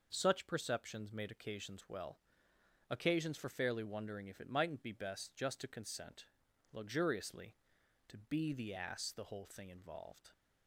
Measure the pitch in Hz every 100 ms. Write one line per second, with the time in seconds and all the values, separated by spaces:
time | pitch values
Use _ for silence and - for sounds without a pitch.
0 | _ - 185 185 - 165 - 117 - 113
1 | 104 107 104 113 - 104 - 98 - 98
2 | 78 - _ _ _ _ _ _ _ 131
3 | 165 170 160 147 - - 127 113 110 104
4 | 107 104 98 95 - 131 170 139 120 101
5 | 98 98 - - 131 - - - 104 -
6 | 82 - - _ _ _ _ 113 104 131
7 | 175 107 - - 98 - _ _ _ _
8 | - 107 107 151 156 131 107 92 87 90
9 | - - 101 101 95 - 95 90 90 76
10 | 50 - - _ _ _